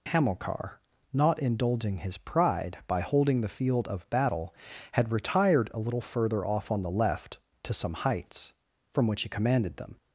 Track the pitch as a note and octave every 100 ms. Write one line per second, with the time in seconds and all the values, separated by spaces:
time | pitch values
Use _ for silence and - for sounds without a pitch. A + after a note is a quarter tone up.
0 | - E3 B2+ F#2 - - - - _ _
1 | _ C3+ D3+ - C3 A2+ B2 B2 A2 F#2+
2 | F#2 - - D#3+ F3 F2+ F2 - - F2+
3 | - C#3+ C#3+ B2+ G#2+ - B2+ B2 A2 G2
4 | - B2 C3+ E2 E2 - - - - -
5 | A2+ A2+ - F#3 G3 D#3 G#2+ A2+ A2 A#2+
6 | - A#2+ A2+ G#2+ F#2 G#2 - G#2+ F2 G2
7 | A2 - - - _ _ - - F2+ E2
8 | C3+ G2 - - - _ _ _ _ -
9 | A2+ G#2 G#2+ - A2 B2+ F#2+ D2+ - -
10 | _